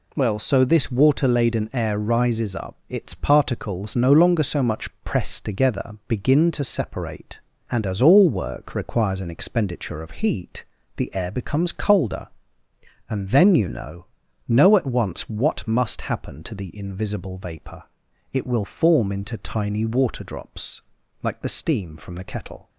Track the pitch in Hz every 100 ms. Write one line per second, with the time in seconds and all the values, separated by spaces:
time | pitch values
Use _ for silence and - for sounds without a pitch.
0 | _ - 123 107 - 135 127 160 - 123
1 | 151 139 131 120 120 110 107 127 113 104
2 | 107 117 123 110 107 92 - - _ 120
3 | - - - 147 - 117 - 92 104 123
4 | 127 147 175 170 151 147 120 107 - _
5 | - 131 - - - 98 131 107 - 104
6 | _ 107 127 135 170 160 143 - - -
7 | 82 80 - - _ _ _ 120 101 95
8 | 135 202 185 95 64 60 - 110 - 120
9 | 104 95 87 82 - 113 101 85 - 78
10 | 80 - 220 107 87 - - _ _ -
11 | 127 95 90 117 - 151 175 - - 202
12 | 113 - - - _ _ _ _ - _
13 | _ 104 98 127 196 160 90 58 57 82
14 | - _ _ _ - 117 180 214 139 123
15 | 104 - - 107 143 - - 113 131 -
16 | - 117 - 73 - 98 98 101 98 95
17 | 107 101 95 92 92 82 - 82 - _
18 | _ _ _ 135 127 120 101 - 165 156
19 | 98 98 98 107 - 113 104 104 113 120
20 | 127 - 95 71 - - - - _ _
21 | _ _ 117 - 131 - - 123 87 76
22 | - 87 90 - - - _